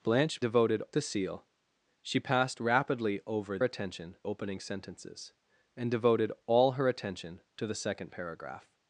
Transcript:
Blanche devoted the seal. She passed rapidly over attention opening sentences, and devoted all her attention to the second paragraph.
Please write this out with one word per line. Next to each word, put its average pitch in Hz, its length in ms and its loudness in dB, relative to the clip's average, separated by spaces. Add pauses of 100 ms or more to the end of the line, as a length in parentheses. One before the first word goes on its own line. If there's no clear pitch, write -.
Blanche 131 400 2
devoted 113 420 4 (100)
the 151 80 0
seal. 90 440 -4 (580)
She - 160 -2
passed 127 400 0
rapidly 117 680 2
over 101 380 -4
attention 92 600 -4
opening 98 360 -6
sentences, - 760 -12 (420)
and 120 140 -4
devoted 113 420 4 (140)
all 123 260 6
her 131 160 0
attention 92 540 -4 (160)
to 113 100 -4
the 107 80 -4
second 98 360 -6
paragraph. 82 640 -12 (140)